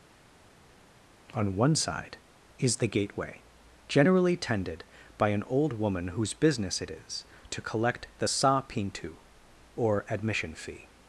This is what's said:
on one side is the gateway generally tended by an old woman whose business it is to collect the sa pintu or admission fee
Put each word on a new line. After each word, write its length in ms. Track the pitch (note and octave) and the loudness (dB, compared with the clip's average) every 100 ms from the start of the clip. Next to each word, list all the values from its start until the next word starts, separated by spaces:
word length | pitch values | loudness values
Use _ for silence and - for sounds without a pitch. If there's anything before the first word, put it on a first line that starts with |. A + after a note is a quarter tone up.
| - - - - - - - - - - - - - | -20 -20 -20 -20 -20 -20 -20 -20 -20 -20 -20 -20 -8
on 240 | - G2+ F#2 | -2 0 2
one 180 | C3+ | 2
side 440 | D#3+ - D#2+ - - - - - - | 4 0 -6 -10 -18 -20 -20 -20 -2
is 200 | C3 A2 | -2 0
the 100 | A2+ | 0
gateway 560 | G#2+ G2+ - D#2 - - - - - - | 2 0 -4 -8 -10 -20 -20 -20 -20 0
generally 480 | - E3 F#3 F3+ F3 | 4 6 6 4 0
tended 480 | - G#2+ F2+ E2 - - - - | -2 -2 -2 -8 -14 -20 -20 0
by 120 | G#2+ | 2
an 140 | G#2 | 2
old 300 | - C3 D3+ | 0 0 0
woman 360 | A2+ G#2+ F2+ F2+ | 0 0 0 -4
whose 240 | F#2 G#2+ | -4 -4
business 480 | - D#3 B2 F#2 - | 2 2 2 -4 -4
it 100 | E2+ | -8
is 340 | D#2 - - - - - | -10 -12 -14 -14 -20 -12
to 100 | - | -10
collect 460 | - A2+ A#2 - - - | -4 0 0 -2 -12 -4
the 100 | G#2+ | -2
sa 340 | - C3+ C3+ | 4 4 4
pintu 560 | - - G2 - D#2+ - - - - - - | 0 -6 -6 -6 -12 -14 -20 -20 -20 -20 -14
or 300 | - A2+ G2+ - | -2 0 0 -2
admission 480 | G#2 G#2+ G2+ D#2+ | -4 -2 -2 -4
fee 360 | D#2 - - - - | -10 -14 -14 -18 -20